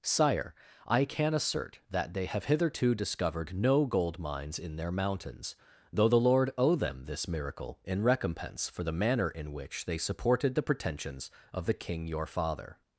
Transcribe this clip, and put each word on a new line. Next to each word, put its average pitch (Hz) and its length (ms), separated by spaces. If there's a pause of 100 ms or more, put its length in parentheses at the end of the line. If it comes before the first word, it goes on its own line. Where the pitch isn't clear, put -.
"Sire, 131 520 (320)
I 127 180
can 156 280
assert - 460 (120)
that 87 220
they 95 120
have 101 200
hitherto 147 500
discovered 85 580
no 131 320
gold 90 320
mines 73 400
in 78 180
their 82 160
mountains; 95 640 (380)
though 107 160
the 120 100
Lord 127 380
owe 139 180
them 67 300
this 76 220
miracle 71 580
in 95 180
recompense - 640
for - 160
the 80 80
manner 101 380
in 76 240
which 69 320
they 85 120
supported 123 580
the - 80
pretensions 73 680 (220)
of 90 140
the 110 80
king 82 340
your 78 180
father." 80 520 (200)